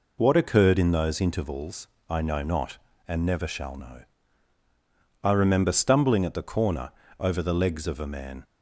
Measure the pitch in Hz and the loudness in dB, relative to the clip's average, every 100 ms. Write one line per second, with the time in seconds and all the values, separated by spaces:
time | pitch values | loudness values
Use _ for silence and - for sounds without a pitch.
0 | _ - 117 170 - 107 98 95 87 82 | _ 2 4 4 4 6 6 6 4 2
1 | 80 78 90 85 73 69 78 - - _ | 0 0 -2 -2 -6 -8 -10 -12 -18 _
2 | _ 82 78 76 73 82 62 - _ _ | _ -4 -2 -4 -2 -4 -4 -12 _ _
3 | - 85 85 87 90 - 69 67 64 62 | -8 -2 -2 -2 -4 -8 -10 -12 -16 -20
4 | - _ _ _ _ _ _ _ _ _ | -20 _ _ _ _ _ _ _ _ _
5 | _ _ 101 101 98 95 95 - - 135 | _ _ 0 4 4 4 2 0 2 4
6 | 135 107 87 87 - - 110 78 60 _ | 4 2 0 -4 -6 -2 0 -2 -8 _
7 | _ - 95 87 85 87 92 78 82 73 | _ -4 -2 -2 0 0 0 -2 -8 -6
8 | 73 69 67 65 - _ | -8 -8 -10 -14 -18 _